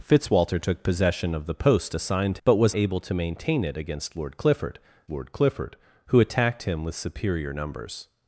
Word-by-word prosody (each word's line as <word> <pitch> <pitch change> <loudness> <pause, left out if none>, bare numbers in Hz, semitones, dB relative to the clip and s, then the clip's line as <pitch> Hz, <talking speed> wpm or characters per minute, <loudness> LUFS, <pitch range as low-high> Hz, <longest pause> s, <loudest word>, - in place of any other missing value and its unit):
Fitzwalter 90 - +3
took 90 +1 -3
possession 90 -2 0
of 75 -1 -7
the - - -4
post - - +2
assigned; 95 0 -1
but - - +7
was 110 -3 +4
able 100 -3 0
to 95 - -6
maintain 90 - -2
it 70 - -5
against 75 -1 -7
Lord - - -8
Clifford - - 0 0.3
Lord 65 -4 -9
Clifford, 140 -1 -1 0.3
who 125 - +7
attacked 120 +2 +2
him 80 -4 -3
with 80 +1 -6
superior 80 -8 -4
numbers. 75 0 -9
90 Hz, 175 wpm, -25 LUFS, 80-105 Hz, 0.3 s, but